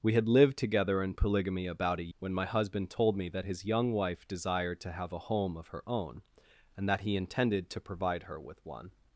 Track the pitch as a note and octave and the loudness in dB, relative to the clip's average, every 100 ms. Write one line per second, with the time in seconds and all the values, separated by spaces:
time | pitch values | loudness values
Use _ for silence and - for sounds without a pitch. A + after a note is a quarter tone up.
0 | A2 A2+ A2 B2 C#3+ - A#2 G#2+ F#2+ G2 | 4 4 6 8 8 6 0 2 2 2
1 | F#2+ - G#2 G2+ F#2+ F#2 F2+ E2+ F2+ F2 | 0 0 2 4 2 -2 -4 -2 0 0
2 | E2+ - F#2+ F#2 F#2+ A2+ G#2 G#2 F#2+ - | -4 -8 -4 -2 0 0 0 -2 -6 2
3 | A2 G2 F2 F#2 F#2 F2+ G2 A2+ A#2+ G#2+ | 2 2 -4 -6 -6 -6 0 0 2 0
4 | F#2 E2+ - F#2 F#2 F2+ F2 F2 F#2 E2+ | 0 -4 -8 -6 -2 -2 -2 -6 -8 -8
5 | F2+ E2+ - A2 F#2+ E2 - C#2+ - A#2 | -8 -8 -2 0 0 -4 -10 -14 -6 -4
6 | D#2+ B1+ _ _ _ - _ - G2 G2 | -4 -10 _ _ _ -20 _ -4 0 0
7 | G#2 G2 F#2 - B2 G2+ F2 - - F2 | 0 0 0 0 2 2 -2 -12 -10 -4
8 | F#2 F2 - D#2 D2+ D2+ - B1 F2+ _ | -2 -2 -6 -12 -12 -14 -14 -14 -14 _
9 | _ | _